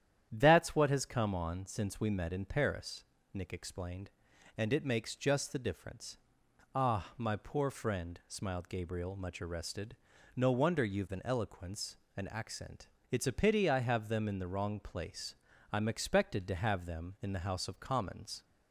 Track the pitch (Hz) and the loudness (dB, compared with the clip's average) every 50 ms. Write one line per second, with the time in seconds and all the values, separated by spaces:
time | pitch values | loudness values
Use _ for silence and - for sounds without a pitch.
0 | _ _ _ _ _ _ 120 107 127 151 165 170 - - - 156 151 131 143 135 | _ _ _ _ _ _ 0 8 10 10 10 10 8 4 4 4 6 6 4 0
1 | - - - 123 110 104 98 87 85 82 85 92 95 - - - 104 98 - - | 0 -2 0 0 2 2 0 0 -2 -2 -4 -4 -6 -6 -2 -2 -2 -2 0 -2
2 | 110 107 104 92 85 80 90 92 98 - - 147 143 101 85 98 - - - - | 0 0 0 0 0 -2 -2 -4 -4 -2 0 0 2 0 0 -2 -8 -12 -12 -14
3 | - _ _ _ _ _ - 98 90 - - 87 - - - 98 90 87 90 92 | -16 _ _ _ _ _ -8 -8 -6 -6 -8 -12 -12 -12 -10 -8 -8 -6 -8 -8
4 | 98 - _ _ _ _ - - - - _ - 110 107 127 156 151 139 120 113 | -10 -12 _ _ _ _ -20 -20 -20 -14 _ -2 0 2 2 0 2 0 0 0
5 | - - - - - 139 143 135 - - - 139 120 104 85 - - - - 117 | -2 -4 -10 -2 2 2 2 2 0 -4 -6 -2 -2 -2 -4 -4 -10 -16 -14 -12
6 | - - - - _ _ _ _ _ _ _ _ - _ _ 135 131 127 113 95 | -14 -16 -16 -16 _ _ _ _ _ _ _ _ -20 _ _ 2 4 4 2 2
7 | 82 - - - 117 110 107 98 - - - 147 139 139 - - - 113 101 90 | -2 -6 -8 -2 0 0 0 -2 -4 -4 -2 0 0 0 -2 -2 -2 0 0 0
8 | 85 85 87 - _ _ - - 107 98 90 90 87 _ - 92 90 85 92 87 | -2 -6 -8 -12 _ _ -10 -6 -4 -2 -2 -4 -4 _ -4 -4 -4 -4 -4 -4
9 | 87 90 98 98 92 90 - - 87 85 87 82 82 - - 101 101 120 123 _ | -4 -4 -4 -6 -6 -6 -6 -6 -6 -6 -4 -6 -6 -6 -6 -8 -8 -10 -12 _
10 | _ _ - - - - - 123 123 131 127 120 139 170 180 151 120 104 95 101 | _ _ -20 -20 -20 -10 -2 2 4 4 4 4 2 2 4 2 2 2 0 -2
11 | 98 - 98 92 - - 131 120 101 - - - - 87 104 - - - - _ | -2 -2 -6 -6 -2 -2 0 0 -2 -4 -8 -12 -10 -10 -8 -8 -8 -10 -10 _
12 | _ _ _ - 98 78 - 110 113 - - - - - - - - - _ _ | _ _ _ -8 -8 -6 -6 -8 -8 -8 -10 -12 -12 -12 -14 -18 -20 -20 _ _
13 | _ _ - 123 - 135 113 - 190 214 214 214 196 160 135 131 117 123 120 113 | _ _ -2 0 0 0 0 4 4 4 6 6 4 4 4 2 2 2 2 0
14 | 110 107 113 110 107 104 101 95 92 87 92 98 101 104 104 101 - - - 87 | 0 0 0 0 0 0 -2 -2 -4 -2 -2 -2 -2 -2 -2 -6 -8 -8 -6 -6
15 | 82 90 - - - - - _ _ _ - - - - - 104 107 110 110 - | -6 -6 -8 -10 -12 -12 -12 _ _ _ -20 -20 -10 -4 -2 0 0 0 -2 -2
16 | - - - 196 202 - - 107 90 95 95 80 113 110 101 92 87 87 85 82 | -4 4 4 4 4 4 -4 -4 -2 -2 -4 0 2 0 0 0 -2 -6 -6 -6
17 | 82 90 98 _ - 101 95 90 82 101 92 90 - - 95 - - - 135 127 | -6 -10 -10 _ -6 -4 -4 -2 -2 -2 -2 -2 -4 -8 -8 -12 -6 -2 -2 -2
18 | 98 82 - - - - - - _ _ _ _ _ _ | -2 -4 -8 -12 -12 -12 -14 -14 _ _ _ _ _ _